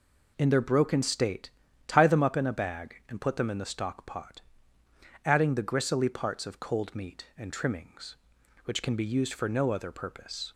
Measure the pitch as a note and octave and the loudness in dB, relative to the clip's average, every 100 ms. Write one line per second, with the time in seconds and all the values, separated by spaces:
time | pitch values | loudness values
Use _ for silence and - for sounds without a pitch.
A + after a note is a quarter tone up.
0 | _ _ _ - C#3 C3+ B2 C3 D3 C#3+ | _ _ _ 0 4 4 4 2 4 2
1 | - - A2+ F#2 - _ _ _ - D3+ | 0 0 -2 -2 -14 _ _ _ 4 8
2 | D#3+ D#3+ C#3 D#3 C3+ A#2 F#2+ E2+ E2+ - | 8 6 4 2 -2 -2 -4 -6 -12 -18
3 | - A2+ C3+ C3 A#2 G2+ G2 - F#2+ - | -14 -6 -4 -2 -4 -4 -8 -6 -8 -8
4 | - F2 - - _ - _ _ _ _ | -12 -14 -14 -20 _ -20 _ _ _ _
5 | - - - D3 D#3 B2 G#2 C#3 - C3+ | -20 -8 2 4 4 2 0 -2 0 0
6 | B2+ - A2 G2+ G#2 - - A2 G#2 G#2 | 0 -2 -6 -6 -10 -12 -4 -2 -2 -8
7 | F2+ - - - G2+ - C#3 F2+ E2 - | -12 -14 -20 -14 -12 -4 -4 -4 -10 -18
8 | - - _ _ _ _ - A#2+ - A2 | -18 -18 _ _ _ _ -10 -6 -4 -4
9 | G#2+ B2+ C3 - A2 A#2 C3+ G2+ F#2 - | -2 -2 -2 -4 -2 0 0 -2 -6 -10
10 | F#2+ - - - - | -12 -12 -14 -12 -12